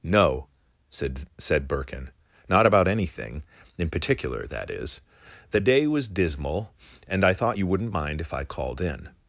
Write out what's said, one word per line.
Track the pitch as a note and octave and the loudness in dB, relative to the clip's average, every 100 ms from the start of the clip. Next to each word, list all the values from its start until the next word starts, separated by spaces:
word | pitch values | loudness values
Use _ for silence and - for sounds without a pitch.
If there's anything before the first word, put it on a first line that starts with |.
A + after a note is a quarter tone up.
"No," | E2 G#2 E2 C2 - _ _ _ _ | 4 4 4 2 -8 _ _ _ _
said | - C#2 C2 - - | -6 -4 -6 -10 -6
said | - D2+ C#2 | 0 0 0
Birkin, | C#2+ C2+ - C2 _ _ _ - | -6 -6 -10 -12 _ _ _ 0
"not | F#2 | 4
about | A2+ G2 F#2 | 6 6 6
anything, | A2 F2+ - A1 C#2 - - - - | 2 -2 -6 -10 -10 -14 -20 -18 -4
in | E2 | -2
particular, | - - C3+ B1+ A#1+ - | -2 0 -2 -2 -6 -8
that | A1+ G1+ | -8 -8
is. | - A#1+ - _ _ - - - | -8 -8 -8 _ _ -20 -20 -2
The | G#2+ | 2
day | G2+ C3+ | 4 4
was | D3+ D3+ A#2+ | 4 0 -2
dismal, | F#2+ F2 C#2 C#2 E2+ A2 _ - - - | 0 0 0 -4 -4 -6 _ -20 -20 -4
and | F#2+ | 2
I | F#2 | 4
thought | G2 A#2+ G#2 | 4 0 0
you | |
wouldn't | F#2 F#2 A2+ | 0 0 0
mind | F#2 D2+ D2+ | -4 -4 -6
if | D#2+ | -6
I | C2+ | -6
called | C2+ - C2 A#1+ | -8 -6 -6 -4
in." | F2 C#2 - _ | -4 -4 -14 _